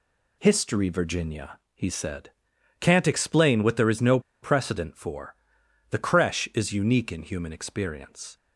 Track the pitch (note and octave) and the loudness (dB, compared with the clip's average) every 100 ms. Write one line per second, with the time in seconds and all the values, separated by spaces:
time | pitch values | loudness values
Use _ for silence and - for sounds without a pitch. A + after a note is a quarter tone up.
0 | _ _ _ _ G#3 G#3 - G#2 F#2+ F2 | _ _ _ _ 2 2 -2 0 0 -2
1 | E2 F2 D#2+ D2+ C#2 - _ _ F#2 - | -2 -2 -4 -8 -12 -18 _ _ -6 -4
2 | D#2+ C#2+ - _ _ _ _ _ - F3+ | -8 -10 -16 _ _ _ _ _ 4 4
3 | D#3+ - - D#3 D#3+ A2+ G#2+ A#2 A2 A2+ | 2 -2 0 4 4 4 2 2 0 2
4 | A#2+ C3 - _ - C#3+ - F#2+ E2 - | 2 2 0 _ 0 0 0 -6 -6 -8
5 | E2+ C#2+ C#2+ _ _ _ _ _ _ - | -10 -10 -14 _ _ _ _ _ _ -6
6 | - F3 B2+ - - - G#2 G2+ G#2 B2 | 2 2 2 -2 -4 -4 -2 -2 2 2
7 | A#2 E2 E2 F#2 E2+ D#2 - - F#2+ D2 | 0 -10 -8 -8 -8 -10 -10 -6 -6 -8
8 | C#2 - - - _ | -14 -18 -18 -20 _